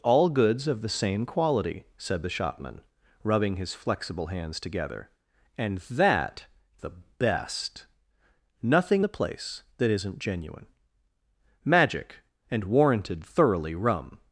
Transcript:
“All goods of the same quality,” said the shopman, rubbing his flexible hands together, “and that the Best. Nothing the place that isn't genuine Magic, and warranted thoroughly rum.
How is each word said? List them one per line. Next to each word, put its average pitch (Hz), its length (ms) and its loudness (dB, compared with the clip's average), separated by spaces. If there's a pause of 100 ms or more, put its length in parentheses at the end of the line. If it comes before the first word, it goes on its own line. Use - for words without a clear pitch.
“All 143 260 6
goods 131 380 4
of 123 140 -2
the 107 80 -4
same 104 360 0
quality,” 123 600 -2 (120)
said 90 260 -4
the 90 60 -4
shopman, 69 520 -6 (420)
rubbing 104 340 2
his 90 160 -6
flexible 87 540 -4
hands 82 320 -6
together, 73 500 -8 (480)
“and 104 220 -2
that 120 680 0 (300)
the 78 140 -10 (280)
Best. - 680 -2 (760)
Nothing 180 420 2
the 208 80 0
place - 540 -6 (140)
that 120 140 0
isn't 98 280 -4
genuine 87 480 -8 (1000)
Magic, 151 560 2 (280)
and 110 160 -2
warranted 107 580 2
thoroughly 87 520 2
rum. 90 440 -4 (120)